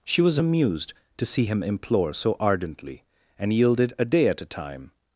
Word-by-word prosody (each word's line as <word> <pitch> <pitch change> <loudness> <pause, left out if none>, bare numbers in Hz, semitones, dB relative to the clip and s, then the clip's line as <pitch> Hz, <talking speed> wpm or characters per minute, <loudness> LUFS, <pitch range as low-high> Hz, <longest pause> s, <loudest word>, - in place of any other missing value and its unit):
She 175 - +2
was 175 -3 +4
amused 150 - 0 0.2
to - - -3
see 125 - +2
him 105 -3 -2
implore 100 -1 -1
so - - 0
ardently 90 -7 -3 0.3
and 100 +1 -3
yielded 120 +2 +3
a 120 - 0
day 155 +7 +3
at - - -2
a - - -10
time. 70 -2 -12
115 Hz, 185 wpm, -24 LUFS, 100-135 Hz, 0.3 s, was